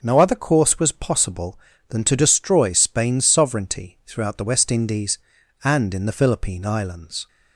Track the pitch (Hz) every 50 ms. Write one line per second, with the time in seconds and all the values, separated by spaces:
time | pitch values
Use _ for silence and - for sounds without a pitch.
0 | - 117 123 143 180 190 247 - - - 165 156 156 - - - 165 151 - _
1 | - - 156 - - - 90 90 87 90 - - - _ _ _ _ _ - 110
2 | 110 - 135 127 151 143 - - - - 196 170 120 95 90 - - - _ 120
3 | 117 120 123 131 - - - 160 151 131 117 107 95 - - - - - _ _
4 | _ - - - 110 104 - - 101 104 127 - - - 123 117 117 110 107 107
5 | 104 98 - - _ _ _ _ _ _ _ _ - 135 147 147 110 95 92 92
6 | 98 110 - - 139 127 110 - - 101 92 90 95 104 107 110 101 92 87 85
7 | 82 - - - - _ _ _ _ _ _